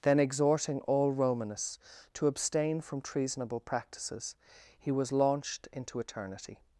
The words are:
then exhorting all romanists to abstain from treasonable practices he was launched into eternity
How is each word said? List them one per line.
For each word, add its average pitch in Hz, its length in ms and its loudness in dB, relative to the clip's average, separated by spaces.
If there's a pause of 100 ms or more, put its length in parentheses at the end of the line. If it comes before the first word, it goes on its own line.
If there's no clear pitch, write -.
then 143 180 6
exhorting 143 640 2
all 139 320 4
romanists 120 640 0 (360)
to 151 140 0
abstain 156 520 0
from 143 240 -6
treasonable 127 580 -2
practices - 760 -6 (420)
he 139 140 -4
was 131 200 0
launched 139 640 2
into 127 260 -8
eternity 98 640 -10 (200)